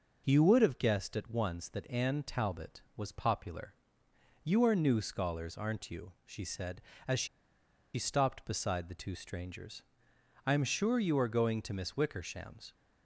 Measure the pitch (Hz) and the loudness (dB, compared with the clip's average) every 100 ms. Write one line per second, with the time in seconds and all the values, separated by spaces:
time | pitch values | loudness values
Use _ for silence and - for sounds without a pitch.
0 | _ _ - 143 160 247 202 127 120 101 | _ _ 4 6 8 8 6 4 2 2
1 | - - - 117 101 85 - 107 - 120 | 0 -6 -4 0 0 -2 -6 -8 -4 -2
2 | 127 147 - - 104 82 78 - _ - | 0 -2 -4 -2 -2 -2 -10 -14 _ -8
3 | 104 - 120 104 98 85 98 _ _ _ | -8 -2 0 0 -4 -10 -12 _ _ _
4 | _ _ _ _ 151 214 240 202 151 113 | _ _ _ _ 0 4 4 4 4 2
5 | - - 90 82 82 104 107 110 - 82 | 0 -2 -2 -2 -6 -6 -6 -6 -8 -10
6 | 90 - _ - 92 - 90 90 - - | -12 -18 _ -10 -8 -6 -8 -8 -16 -14
7 | - 127 - _ _ _ _ _ _ 120 | -4 -2 -4 _ _ _ _ _ _ -6
8 | - 143 135 - - 110 107 90 87 92 | -2 2 0 -2 -6 -4 -2 -2 -4 -10
9 | - 90 - 90 90 92 92 - _ _ | -8 -8 -8 -8 -8 -10 -12 -16 _ _
10 | _ _ _ - - 143 135 - 208 247 | _ _ _ -6 0 2 2 2 2 2
11 | 190 143 120 117 117 110 - 98 90 - | 2 2 4 4 2 2 -2 -4 -4 -2
12 | 147 - - - 85 113 - _ _ _ | -2 -2 -8 -10 -12 -14 -20 _ _ _